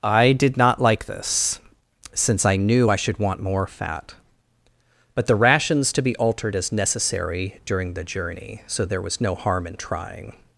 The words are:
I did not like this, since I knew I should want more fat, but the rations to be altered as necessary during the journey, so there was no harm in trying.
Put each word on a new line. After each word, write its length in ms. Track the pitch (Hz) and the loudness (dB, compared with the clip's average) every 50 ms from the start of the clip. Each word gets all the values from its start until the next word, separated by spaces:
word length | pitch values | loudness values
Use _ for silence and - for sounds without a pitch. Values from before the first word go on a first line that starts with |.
| - | 0
I 300 | 104 104 113 120 131 135 | 4 4 6 6 6 6
did 240 | 131 139 135 - | 4 2 2 4
not 240 | 127 123 123 - - | 4 4 4 4 4
like 240 | 123 113 110 - - | 4 2 4 2 -2
this, 540 | - 101 - - - - - - - - - _ - _ _ _ _ _ _ - - - | -10 -10 -10 -6 -4 -2 -2 -2 -2 -4 -6 _ -20 _ _ _ _ _ _ -20 -10 -4
since 300 | - - - 110 95 - | -2 0 0 0 2 2
I 120 | 104 98 | 2 2
knew 360 | 95 98 104 117 127 123 107 | 4 2 4 4 4 4 4
I 60 | 101 | 2
should 240 | 95 - - 104 - | 2 0 -4 -2 0
want 240 | 107 98 92 78 | -2 -2 -2 -2
more 240 | 92 95 95 95 95 | -2 -2 0 0 -2
fat, 480 | - - - - 82 82 76 - - - _ _ _ _ _ _ _ _ _ _ _ _ _ _ _ _ _ _ _ _ | -2 -6 -8 -8 -6 -6 -8 -10 -16 -20 _ _ _ _ _ _ _ _ _ _ _ _ _ _ _ _ _ _ _ _
but 120 | - 117 | -2 2
the 80 | - 113 | 2 4
rations 560 | 101 117 123 139 156 - - 160 143 135 - | 4 6 4 4 4 2 2 0 2 2 0
to 100 | - 147 | 0 0
be 120 | 131 131 117 | 0 0 -2
altered 380 | - 117 113 110 - - 110 101 | 0 0 0 0 0 -4 -4 -2
as 160 | 95 90 - | -2 -4 -2
necessary 840 | 113 104 98 - - - - - - 92 87 82 85 90 92 101 - - _ | -2 -2 0 -2 -2 -2 -2 -4 -2 -4 -4 -4 -4 -4 -6 -6 -8 -12 _
during 300 | - 101 92 92 90 87 | -4 -2 -2 -2 -4 -6
the 100 | 92 87 | -8 -10
journey, 580 | - - 95 85 85 87 98 107 - 107 107 - | -8 -6 -6 -6 -6 -8 -10 -14 -14 -16 -16 -10
so 180 | - - - 101 | -8 -4 -4 -2
there 180 | 90 98 92 | -2 -2 -4
was 180 | 92 90 - - | -4 -6 -4 -2
no 140 | 117 98 90 | -2 -2 -2
harm 320 | - - 104 90 92 87 | -2 0 0 0 0 -2
in 80 | 85 - | -6 -10
trying. 600 | - - - - 82 85 95 - 87 95 - - _ _ _ _ | -12 -8 -6 -6 -6 -6 -10 -14 -14 -14 -16 -16 _ _ _ _